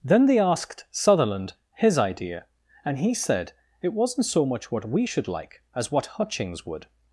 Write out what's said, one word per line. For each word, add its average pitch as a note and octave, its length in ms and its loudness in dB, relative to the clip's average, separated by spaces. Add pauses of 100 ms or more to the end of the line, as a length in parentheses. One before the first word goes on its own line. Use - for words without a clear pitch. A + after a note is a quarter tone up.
Then G#3 220 6
they C4+ 140 4
asked F3+ 520 -2
Sutherland G#2+ 600 2 (220)
his G#3+ 220 2
idea, F2+ 480 -2 (380)
and C#3+ 140 -4
he G3 160 0
said F#2+ 400 -2 (280)
it F3+ 120 -2
wasn't A#3+ 320 -2
so D3+ 200 0
much B2+ 260 -6
what G#2+ 180 -4
we G3 160 0
should G3 240 -2
like E2 340 -8 (140)
as B2 160 -4
what C#3+ 260 -2
Hutchings G2+ 480 -6
would. D#2+ 220 -10 (260)